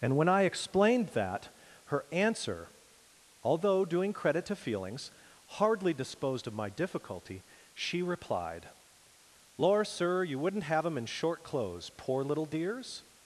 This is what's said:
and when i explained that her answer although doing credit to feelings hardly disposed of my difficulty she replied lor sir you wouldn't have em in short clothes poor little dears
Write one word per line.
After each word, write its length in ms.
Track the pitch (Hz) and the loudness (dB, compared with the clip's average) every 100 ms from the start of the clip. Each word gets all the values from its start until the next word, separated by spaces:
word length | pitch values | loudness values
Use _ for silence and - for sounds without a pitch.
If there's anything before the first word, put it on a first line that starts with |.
and 160 | 120 139 | 2 4
when 100 | 165 | 6
i 160 | 190 | 6
explained 680 | 185 - - 185 208 247 202 | 4 0 0 4 6 4 2
that 400 | 113 95 98 - - - - | 0 0 -4 -8 -20 -20 -20
her 200 | - 143 - | -2 -2 0
answer 580 | 170 214 220 - 85 82 - - - - - - - | 0 0 0 -6 -6 -10 -18 -20 -20 -20 -20 -20 -4
although 420 | 120 160 202 190 | 0 2 4 4
doing 280 | 185 170 196 | 2 0 0
credit 320 | 208 160 156 - | 0 2 2 -2
to 80 | |
feelings 560 | 202 - 104 92 127 - - - - | -6 -4 -4 -4 -8 -12 -16 -20 -20
hardly 480 | - - 214 226 185 | -18 0 2 4 0
disposed 540 | 139 127 - 139 127 - | 0 -6 -4 -2 -2 -4
of 60 | |
my 160 | 107 104 | -4 -6
difficulty 720 | 95 180 120 - 90 - 95 - - - | -4 -4 -4 -8 -12 -10 -14 -14 -20 -20
she 280 | - - 175 | -8 -4 -2
replied 680 | 180 175 - 95 85 85 - - - - - - - - - - | -2 -4 -2 -2 -2 -8 -14 -20 -20 -20 -20 -20 -20 -20 -18 2
lor 280 | 160 208 | 4 4
sir 380 | 208 - 175 185 | 2 0 0 2
you 160 | 185 135 | 0 0
wouldn't 240 | 170 202 | -2 -2
have 220 | 151 160 | 0 0
em 120 | 160 143 | 0 -2
in 80 | |
short 380 | 113 - 160 165 | -4 -2 -2 -2
clothes 480 | - 139 101 87 - - | -4 -4 -2 -6 -12 -8
poor 260 | - 131 | -2 0
little 220 | 139 147 | 0 -2
dears 580 | 156 156 175 240 247 - - - | -2 -2 -2 -4 -10 -14 -16 -20